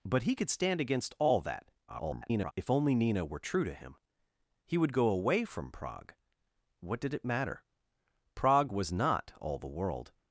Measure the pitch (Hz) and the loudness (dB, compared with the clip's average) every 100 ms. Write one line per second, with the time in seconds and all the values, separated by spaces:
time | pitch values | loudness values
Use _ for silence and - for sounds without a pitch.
0 | - - 131 262 185 - 185 175 127 131 | 2 0 2 0 -2 0 0 0 0 0
1 | - - 151 113 71 57 - _ _ - | -2 0 4 4 0 -8 -10 _ _ -6
2 | 78 64 - 110 85 - - 139 147 123 | -6 -6 -2 0 0 -4 0 2 4 2
3 | 117 101 78 76 - 185 107 69 - - | 2 2 0 -6 -2 -2 -2 -6 -14 -18
4 | _ _ _ _ _ _ _ 170 156 127 | _ _ _ _ _ _ _ 0 2 4
5 | 117 92 101 196 233 - 65 - 65 50 | 4 4 2 0 -2 -8 -10 -8 -10 -10
6 | - - _ _ _ _ _ _ 87 120 | -16 -20 _ _ _ _ _ _ -8 -4
7 | 139 143 - 123 120 - _ _ _ _ | -4 -4 -2 -2 -2 -6 _ _ _ _
8 | _ _ _ - 135 139 143 98 85 90 | _ _ _ 0 6 6 4 0 0 2
9 | 143 110 - - 76 69 69 73 95 65 | 2 0 -2 -8 -6 -4 -6 -4 -2 -4
10 | 62 _ _ | -8 _ _